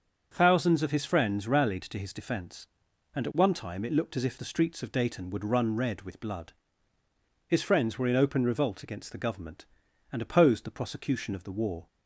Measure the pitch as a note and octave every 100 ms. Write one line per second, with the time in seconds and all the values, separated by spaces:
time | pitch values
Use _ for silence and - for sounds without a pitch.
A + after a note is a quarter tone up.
0 | _ _ _ - F3 F3+ F3 D#3+ D3 C#3+
1 | - E3+ A2 G2+ G#2 C#3+ B2+ F#2 - G2+
2 | G2 - - A2+ F2 - - _ _ _
3 | _ C#3+ C3+ D3+ F#3+ F3+ F#2 F#2 A2+ D#3
4 | E3 C#3 B2 - - - E3 - A2+ C3
5 | A#2+ - F2+ F#2+ G#2 B2 A#2 A2 B2+ G2
6 | F#2+ - G#2+ F#2 D#2+ _ _ _ _ _
7 | _ _ _ _ _ E3 - F#3+ A2+ -
8 | B2+ B2 C#3 C3+ A#2+ A#2 C3+ G2 - G#2
9 | - - A#2+ G#2+ E2 - - _ _ _
10 | _ A2+ A2+ F3 D#3+ A2 - - A#2 -
11 | - B2+ - F#2+ F#2+ F#2+ A2 E2+ - _